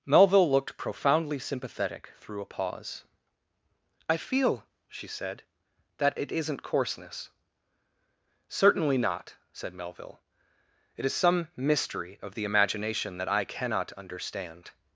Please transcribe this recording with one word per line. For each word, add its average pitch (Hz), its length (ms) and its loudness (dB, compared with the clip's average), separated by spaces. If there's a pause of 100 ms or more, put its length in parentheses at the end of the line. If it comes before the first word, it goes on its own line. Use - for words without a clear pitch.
Melville 175 460 8
looked 135 260 2
profoundly 147 600 0
sympathetic 107 800 -6
through 104 240 -8
a 98 40 -6
pause. - 600 -6 (1040)
"I 165 80 2
feel," 226 480 0 (220)
she - 200 -14
said, - 360 -8 (540)
"that 143 200 0
it 135 140 -4
isn't 151 320 -4
coarseness." - 680 -2 (1200)
"Certainly 165 500 4
not," 98 400 -2 (160)
said 92 200 -8
Melville. 87 460 -10 (800)
"It 123 80 -4
is 135 80 0
some 175 420 4
mystery 123 680 -2
of 101 120 -8
the 107 100 -4
imagination 104 760 0
that 92 120 -4
I 104 160 2
cannot 110 480 -4
understand. 90 800 -10 (240)